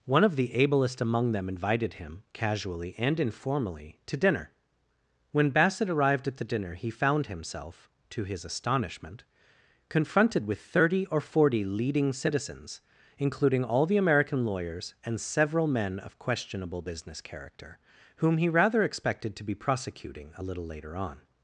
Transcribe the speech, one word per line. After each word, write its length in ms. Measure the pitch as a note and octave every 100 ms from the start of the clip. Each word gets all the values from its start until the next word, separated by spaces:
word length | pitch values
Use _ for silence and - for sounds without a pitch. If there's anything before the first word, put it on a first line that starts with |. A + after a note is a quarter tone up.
One 180 | - C#3
of 120 | G#3
the 200 | C#3+ B2
ablest 440 | A#2 C#3+ C#3+ B2+ -
among 320 | A#2 A#2 B2
them 160 | G#2+ F#2
invited 460 | F#2 G2 A#2 A2
him, 300 | - D#2 E2 _
casually 640 | - A2 G#2 G2 E2+ F2 -
and 220 | B2 D#3+
informally, 800 | B2+ - C3 D3 G#2 D#2 D2+ - -
to 100 | C#3
dinner. 320 | F#3+ A#2 D#2 _ _ _ _ _ _ _ _
When 200 | D3 D3
Bassett 400 | C#3+ F3+ - G3
arrived 360 | D#3 C#3 C#3 C3+
at 100 | B2+
the 80 |
dinner 280 | G#2+ A2+ F2+
he 160 | F2 A#2
found 380 | - C#3 D3+ C3
himself, 600 | F2 - - E2 - _ _ _
to 140 | -
his 200 | F#2+ F#2
astonishment, 800 | E2 - A#2+ C3 F2 - D#2+ G#2 _ _ _ _ _ _ _
confronted 580 | D#3+ D#3 G3 A3+ F3+ G#2
with 120 | G2+
thirty 460 | - E3+ E3 F#3+ F#3+
or 140 | D3+
forty 420 | - D#3+ D3 A#2
"leading 500 | G2 G2+ B2 C#3+ C#3
citizens," 680 | C3 D#3 D3 - C#2 D2+ - _ _ _ -
including 440 | C#3 - C#3+ B2+
all 220 | B2 A#2+
the 120 | D#3+ G3+
American 460 | F#3 D3 C#3+ C#3
lawyers 520 | A#2 F#2+ E2+ E2+ - _
and 160 | - A2
several 460 | - - D3+ E3 D#3
men 320 | B2 G2+ F#2+
of 200 | - _
questionable 600 | - A#2 - G2 F2 F2
business 400 | E2+ E2+ - D2+
character 560 | - D#2 D2 - D2+ - _ - - _
whom 200 | D#3+ E3
he 120 | E3+
rather 340 | E3 G3+ A3+
expected 520 | F3+ - B2 G#2 A2+
to 80 | -
be 120 | G#2+
prosecuting 760 | G2 - C3 - - - D2 D2 E2
a 60 |
little 240 | F#2 F2 E2
later 280 | D#2 D#2
on. 280 | F2 F#2 D2 _ _